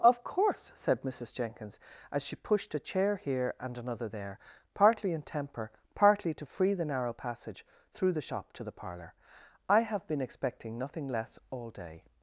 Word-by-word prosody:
"Of 240 +1 +9
course," 405 +3 +1
said - - +1
Missus 125 -3 -1
Jenkins, 110 -4 -5 0.3
as 145 0 +4
she - - +4
pushed 210 -6 0
a 150 - 0
chair 195 +7 +1
here 130 -6 -1
and 125 -1 -6
another 120 -1 -4
there, 100 -1 -8 0.3
partly 210 -3 +6
in 160 - -3
temper, 140 -7 -5 0.2
partly 205 -5 +6
to 150 - -9
free 190 +8 +2
the 170 -5 -1
narrow 125 -4 -1
passage 120 0 -7 0.3
through 185 -1 +2
the 155 -5 -2
shop - - -5
to - - -8
the - - -10
parlour. 90 -2 -10 0.5
"I 210 +3 +9
have 210 -5 -3
been 155 -3 -1
expecting 115 -2 -4
nothing 140 +3 -5
less 115 -3 -2
all 120 -3 -7
day. 80 -5 -12
140 Hz, 180 wpm, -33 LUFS, 120-190 Hz, 0.5 s, Of